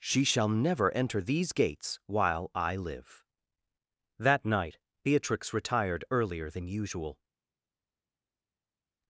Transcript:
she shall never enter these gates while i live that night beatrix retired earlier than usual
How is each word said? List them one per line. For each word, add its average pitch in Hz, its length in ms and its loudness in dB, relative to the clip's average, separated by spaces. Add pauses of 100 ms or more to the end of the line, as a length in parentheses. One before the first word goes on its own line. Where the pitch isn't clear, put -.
she 131 200 2
shall 113 260 2
never 110 480 2
enter 120 240 0
these 147 320 -2
gates - 540 -2
while 92 480 0
i 87 200 -2
live 78 480 -8 (920)
that 135 260 2
night 98 360 0 (240)
beatrix 139 500 0
retired 101 560 0
earlier 87 400 -2
than 87 160 -8
usual 90 540 -6 (1900)